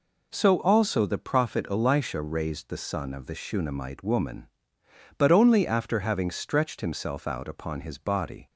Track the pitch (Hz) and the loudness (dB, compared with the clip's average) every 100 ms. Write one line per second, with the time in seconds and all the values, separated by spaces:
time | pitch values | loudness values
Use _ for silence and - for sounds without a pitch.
0 | _ _ _ - 202 190 - 214 214 - | _ _ _ 2 4 4 4 4 4 0
1 | 101 98 - 131 120 117 - 101 120 143 | 0 -2 0 0 2 -2 -2 0 2 2
2 | 127 80 76 80 80 78 - 87 - 80 | 0 -4 -2 -2 -2 -4 -8 -10 -6 -6
3 | 69 69 67 78 - 101 78 69 65 69 | -4 -8 -8 -10 -4 -4 -2 -4 -6 -8
4 | 98 117 73 55 60 _ _ _ _ - | -2 0 -2 -6 -16 _ _ _ _ -20
5 | - _ 143 180 240 220 180 117 - 110 | -20 _ 6 8 6 4 2 -2 0 -2
6 | 95 92 90 - - 143 156 - 87 76 | 0 0 -2 -4 -2 -2 -2 -4 -4 -4
7 | 82 71 - 62 67 76 82 73 78 71 | -6 -6 -6 -6 -8 -8 -8 -6 -8 -8
8 | - 98 80 53 - | -2 -2 -4 -10 -16